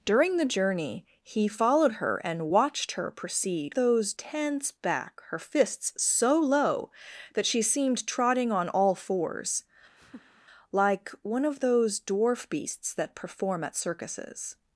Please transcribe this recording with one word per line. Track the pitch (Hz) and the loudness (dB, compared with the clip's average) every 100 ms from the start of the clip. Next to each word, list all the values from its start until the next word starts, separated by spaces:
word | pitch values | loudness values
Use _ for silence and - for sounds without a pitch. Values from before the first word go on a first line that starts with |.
During | - 214 349 359 | 2 4 4 2
the | |
journey | 277 202 190 185 143 135 _ _ | 0 2 0 0 -4 -8 _ _
he | - 220 208 | -6 0 0
followed | 214 233 294 302 | 2 4 6 4
her | 220 131 98 | 2 -2 0
and | - 165 156 | -2 -4 2
watched | 190 277 - - | 4 4 -2 -6
her | - 165 | -4 -6
proceed | - 175 - 196 170 147 | -6 -6 -4 -2 -4 -4
those | - 247 233 202 - | 0 4 4 2 -6
tense | - 302 294 285 277 | -10 -6 -4 -4 -6
back, | _ 185 143 - - - | _ -4 -2 -6 -16 -10
her | 165 | -10
fists | - 302 - - - - | -2 2 2 2 -8 -4
so | - - 233 311 | 0 2 4 4
low | 285 285 226 - - - - - - | 4 4 2 0 -4 -14 -20 -18 -6
that | - 202 | -2 0
she | 240 | 2
seemed | 214 285 269 247 - | 2 2 2 0 -2
trotting | - 240 254 240 | 0 2 2 2
on | 196 175 | 0 0
all | - 196 | 4 4
fours, | 180 - 190 156 - - - _ _ - _ - 240 _ _ - - _ | 2 -2 -2 -2 -4 -4 -6 _ _ -20 _ -20 -20 _ _ -20 -20 _
like | 196 202 196 - - | 2 2 2 -6 -12
one | 208 240 | -4 -2
of | 294 277 | -2 0
those | 254 240 226 202 | 2 4 2 -2
dwarf | - 196 226 240 - | -2 0 2 0 -4
beasts | 151 - - - | -6 -6 -8 -8
that | - - - | -6 -6 -8
perform | 180 - 190 175 | -14 -4 -4 -2
at | 156 - | -4 -4
circuses. | 175 165 - - - - - - _ | -6 -6 -8 -10 -12 -12 -14 -16 _